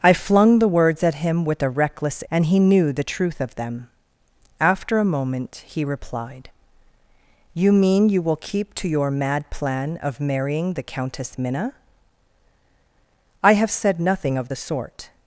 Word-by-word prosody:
I 180 +1 +9
flung 205 +6 +5
the 225 -1 +5
words 165 -3 +3
at 165 -3 +3
him 165 +2 -1
with 155 0 -2
a 135 - +1
reckless 150 +1 -2
and 165 0 +2
he 190 +4 +4
knew 190 -5 +5
the 145 +1 -3
truth 175 +1 -3
of 130 -4 -6
them. 120 +1 -8 0.7
After 190 +4 +2
a 210 -3 +2
moment 130 -3 -5
he 155 -2 -4
replied: 130 -2 -8 1.0
"You 195 +4 +3
mean 195 +1 +5
you 190 -3 +1
will 160 -1 -3
keep 205 0 -4
to 185 - -5
your 145 -3 0
mad 140 +1 -3
plan 140 +4 -4
of 145 -2 -6
marrying 145 +5 -2
the - - -6
Countess 130 0 -8
Minna?" 135 - -4 1.7
"I 200 +2 +9
have 215 +1 +2
said 195 -4 0
nothing 175 -7 0
of 125 0 -6
the 135 +1 -7
sort. - - -8
155 Hz, 165 wpm, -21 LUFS, 135-190 Hz, 1.7 s, I